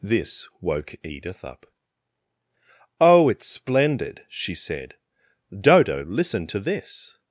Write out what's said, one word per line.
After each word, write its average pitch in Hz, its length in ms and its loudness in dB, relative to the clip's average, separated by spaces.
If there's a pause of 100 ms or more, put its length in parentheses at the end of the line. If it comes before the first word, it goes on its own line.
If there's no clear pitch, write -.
This 98 460 -4 (120)
woke 76 440 -4
Edith 76 420 -12
up. 64 220 -16 (1300)
"Oh, 170 300 8
it's - 180 -4
splendid," 135 800 -2
she - 280 -8
said. 69 400 -8 (560)
"Dodo, 98 520 4
listen 92 440 -4
to 101 120 -4
this." - 580 -8 (120)